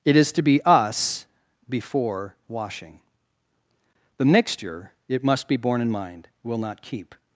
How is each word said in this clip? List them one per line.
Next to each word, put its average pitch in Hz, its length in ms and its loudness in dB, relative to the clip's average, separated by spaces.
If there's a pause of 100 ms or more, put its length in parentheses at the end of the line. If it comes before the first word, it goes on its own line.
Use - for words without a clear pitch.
It 147 120 4
is 151 180 6
to - 80 0
be 143 220 4
us 127 600 2 (440)
before 110 680 -4 (120)
washing. 101 520 -12 (1160)
The 135 80 -2
mixture, 110 680 0 (160)
it 127 160 -4
must 135 240 0
be 139 100 0
borne 120 240 -2
in 117 100 -2
mind, 90 360 -10 (160)
will 117 140 -6
not 110 240 -8
keep. - 340 -14 (200)